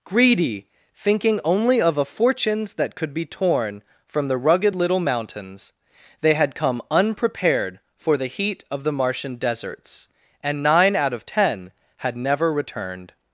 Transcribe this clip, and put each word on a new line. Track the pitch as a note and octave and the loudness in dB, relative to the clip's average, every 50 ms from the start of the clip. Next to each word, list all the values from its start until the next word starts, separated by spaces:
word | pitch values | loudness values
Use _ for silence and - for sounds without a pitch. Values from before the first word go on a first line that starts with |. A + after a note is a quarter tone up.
| _ | _
Greedy, | - F#3 A#3 B3+ B3 A#3+ F3 E3+ B2+ G#2+ G2 - _ _ _ _ _ _ | -2 2 4 6 6 6 4 2 -2 -2 -6 -10 _ _ _ _ _ _
thinking | - - G3+ G#3 G#3 - A3 G#3+ F#3 - | -4 0 0 0 2 2 0 0 2 0
only | D#3+ F3+ G3+ A3 A#3+ B3+ A#3+ | 0 0 2 2 2 2 4
of | F3+ E3+ D3+ | 2 2 2
a | C#3+ C#3 | 2 -2
fortunes | - - - A3 B3+ B3+ - - A3 G#3+ A3 A3 G3+ - | -4 0 0 2 2 2 0 -2 -2 -2 -2 -4 -8 -4
that | - D3 - - | -4 -4 -4 -4
could | - E3 D3 C#3 | -8 -8 -6 -6
be | D#3+ E3 | -8 -8
torn | - - - F#3+ F3+ D#3 C3 A2+ G#2 G2+ G2+ _ _ _ _ _ | -8 -4 -2 0 2 2 0 0 -4 -6 -10 _ _ _ _ _
from | _ - D3+ C#3+ | _ -2 -2 0
the | C3+ C3 | 0 -2
rugged | B2+ B2+ D3+ E3+ F#3 F#3+ G#3 F#3+ | 2 4 4 4 4 2 0 0
little | F3+ F3 F3 F#3 F#3 | 0 0 0 0 0
mountains, | F3 D3 B2+ A#2 A2 G#2 - G#2 F#2+ F#2+ F#2+ G2 - - _ _ _ _ _ _ - - _ _ | 0 0 -2 -2 -4 -6 -10 -12 -12 -12 -14 -14 -14 -16 _ _ _ _ _ _ -20 -20 _ _
they | - D#3 D3+ | 2 2 4
had | D3+ D#3 C#3 - | 4 2 0 0
come | - D#3+ C3+ B2 A#2+ - _ | -2 -2 0 0 -2 -4 _
unprepared | D3+ E3+ G3+ A3 G#3+ - A#3+ A3+ - - F#3+ E3+ C#3+ A#2+ G2+ F#2+ F#2 - _ _ _ | 2 2 2 2 0 0 -2 -2 -2 0 0 2 2 2 -2 -4 -8 -12 _ _ _
for | _ - D#3+ D3+ C3 | _ 0 0 0 2
the | C3 | 0
heat | B2+ - - G3 G#3 G3+ - - _ | -6 -4 -4 -4 -4 -4 -8 -10 _
of | C#3 C#3 C#3 | -10 -4 -4
the | D3+ | -4
Martian | D3 C3+ C3 B2+ B2+ - - C3+ B2+ | -2 0 0 0 -2 -4 -6 -8 -6
deserts | A#2+ C3+ A#2+ A#2 - - F#2+ - _ _ - - - - _ _ _ _ _ _ _ | -4 -2 -2 -2 -2 -6 -8 -10 _ _ -12 -10 -10 -12 _ _ _ _ _ _ _
and | - C#3+ D3 D3 | -6 -4 -4 0
nine | C#3+ D3+ D#3 E3+ F#3 G3 G3+ | 2 4 4 4 4 4 2
out | E3+ C#3+ C3+ B2+ | 2 0 0 -2
of | A2+ - | -6 -10
ten | - - G#3+ G3+ D#3+ A2+ F#2+ F2+ F#2 _ _ _ _ _ _ | -4 0 2 2 2 0 -4 -8 -16 _ _ _ _ _ _
had | - B2+ A#2+ | -6 -6 -4
never | A#2+ B2 C3+ C#3+ C#3 E3 E3 | -2 -2 -2 0 2 2 0
returned. | D3+ D3 C#3+ - - A#2+ G2 F#2 F#2 F#2 F2+ F2+ _ _ _ _ | 0 -2 -4 -6 -8 -8 -8 -8 -8 -10 -14 -18 _ _ _ _